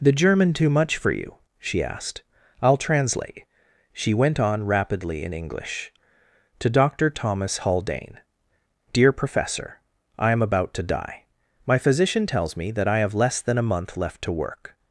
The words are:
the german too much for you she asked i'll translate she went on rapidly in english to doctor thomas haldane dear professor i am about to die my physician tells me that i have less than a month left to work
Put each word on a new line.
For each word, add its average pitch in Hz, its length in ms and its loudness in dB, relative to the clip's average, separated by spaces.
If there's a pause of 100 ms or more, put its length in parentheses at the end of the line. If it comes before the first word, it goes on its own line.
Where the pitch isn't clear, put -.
the 139 80 8
german 180 420 4
too 156 180 2
much 151 260 0
for - 140 0
you 50 240 -8 (220)
she - 260 -2
asked - 380 -10 (400)
i'll 135 160 4
translate - 680 -2 (480)
she - 220 -2
went 139 260 2
on 107 260 0
rapidly 92 580 -2
in 87 100 -6
english - 580 -8 (680)
to 123 100 0
doctor 143 400 2
thomas 98 500 -4
haldane 90 600 -2 (760)
dear 127 180 6
professor - 680 -4 (400)
i 113 120 2
am 117 120 2
about 95 320 0
to 92 80 -4
die 76 400 -6 (420)
my 127 140 2
physician 185 480 2
tells 85 280 -2
me 82 160 -4
that 104 160 0
i 107 120 2
have 104 160 0
less 117 260 2
than 120 160 0
a 120 60 0
month 92 340 -2
left 87 240 -4
to - 100 -4
work - 460 -6 (140)